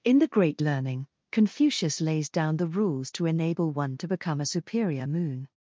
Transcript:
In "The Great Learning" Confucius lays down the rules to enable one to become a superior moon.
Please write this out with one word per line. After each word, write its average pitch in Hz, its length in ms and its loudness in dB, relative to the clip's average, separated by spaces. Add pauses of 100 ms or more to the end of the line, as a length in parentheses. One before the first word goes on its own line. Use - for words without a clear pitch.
In 254 140 6
"The 302 100 6
Great 156 360 2
Learning" 135 480 -2 (240)
Confucius 214 680 2
lays 156 280 0
down 156 280 0
the 170 120 0
rules 160 420 -2
to - 160 -2
enable 160 460 0
one 139 240 -2
to 170 100 -8
become 165 340 -4
a 147 60 -4
superior 165 640 -4
moon. 139 420 -4 (280)